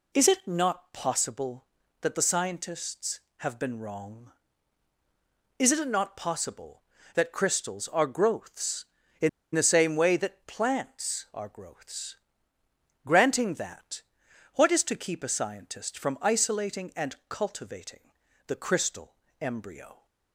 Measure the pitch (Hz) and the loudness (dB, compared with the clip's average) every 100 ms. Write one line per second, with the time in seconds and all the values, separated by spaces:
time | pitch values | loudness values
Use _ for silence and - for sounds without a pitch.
0 | _ 277 277 370 - 175 180 170 _ - | _ 4 6 4 0 2 2 2 _ -4
1 | 135 - - 120 131 123 _ _ _ _ | -2 0 -2 -2 -4 -6 _ _ _ _
2 | 156 160 - 180 180 175 - 170 - - | -4 0 0 2 -2 -6 -10 -10 -10 -8
3 | - - _ _ 147 117 135 113 110 101 | -8 -8 _ _ -6 -4 -6 -4 -8 -10
4 | 101 110 120 _ _ _ _ _ _ _ | -12 -16 -20 _ _ _ _ _ _ _
5 | _ _ _ _ _ _ 254 294 285 208 | _ _ _ _ _ _ 2 2 0 -2
6 | 196 - 170 160 - 101 78 - _ _ | -2 -4 -6 -4 -6 -10 -18 -20 _ _
7 | - - 165 - 190 - - 101 - 160 | -4 -2 0 0 0 0 -4 -10 -4 0
8 | 151 123 220 202 - - - - - _ | 0 4 2 2 -8 -8 -6 -6 -12 _
9 | _ _ 156 _ _ 160 - 170 160 156 | _ _ 0 _ _ 2 6 6 4 4
10 | 170 180 190 _ - - 233 269 - - | 4 4 0 _ -20 -2 0 0 -4 -8
11 | - - - - 104 - 90 - - - | -6 -6 -8 -10 -10 -12 -18 -20 -14 -12
12 | - - _ _ _ _ _ _ _ _ | -12 -14 _ _ _ _ _ _ _ _
13 | 127 170 262 254 226 151 92 - _ - | 6 6 8 4 -2 -4 -8 -12 _ -14
14 | _ _ _ - _ - 311 339 - 220 | _ _ _ -20 _ 4 4 4 0 -4
15 | - 165 127 - 110 104 - 98 - - | -4 -6 -4 -4 -4 -6 -14 -12 -10 -4
16 | 143 135 208 226 - 208 208 196 180 - | -4 0 0 2 2 0 -4 -6 -10 -6
17 | 139 - _ - 123 - 101 98 - - | -6 -8 _ -4 -4 -4 -12 -12 -14 -20
18 | _ _ _ _ - 131 - 180 - - | _ _ _ _ -8 -6 0 0 0 -6
19 | 76 _ _ _ 139 120 101 73 - - | -18 _ _ _ -6 -6 -10 -16 -18 -20
20 | _ _ _ | _ _ _